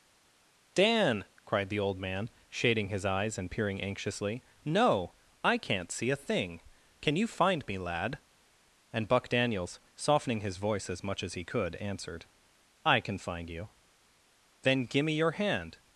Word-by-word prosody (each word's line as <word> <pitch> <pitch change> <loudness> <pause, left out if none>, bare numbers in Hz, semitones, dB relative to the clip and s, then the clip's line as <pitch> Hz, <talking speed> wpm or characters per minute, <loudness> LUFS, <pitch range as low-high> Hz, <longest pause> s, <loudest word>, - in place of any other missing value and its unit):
"Dan!" 190 - +5 0.2
cried 100 -1 0
the 105 - -1
old 100 -1 0
man, 95 +4 -4 0.2
shading 110 -5 +3
his 100 -2 -4
eyes 100 +2 0
and 90 -2 -5
peering 100 +1 -2
anxiously 100 +4 -4 0.2
"no, 200 +11 +4 0.3
I 235 - +6
can't 95 - -2
see 115 - -1
a 140 - +3
thing. 140 - -2 0.4
Can 150 -1 +2
you 225 +5 +2
find 170 - +2
me, 100 -2 -4
lad?" 85 -2 -3 0.7
And 115 -1 -2
Buck 125 0 +4
Daniels, 120 -7 +1 0.2
softening 145 -6 +2
his 100 -3 -5
voice 105 0 -2
as 90 +1 -7
much 100 +1 -3
as 95 -3 -6
he 90 - -6
could, - - -2
answered. 100 -3 -8 0.6
"I - - +8
can - - -5
find 85 -1 -8
you." 85 +6 -9 0.9
"Then 130 -1 +4
gimme 145 +6 +2
your 160 +1 +3
hand." 120 - -1
105 Hz, 160 wpm, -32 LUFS, 95-140 Hz, 0.9 s, I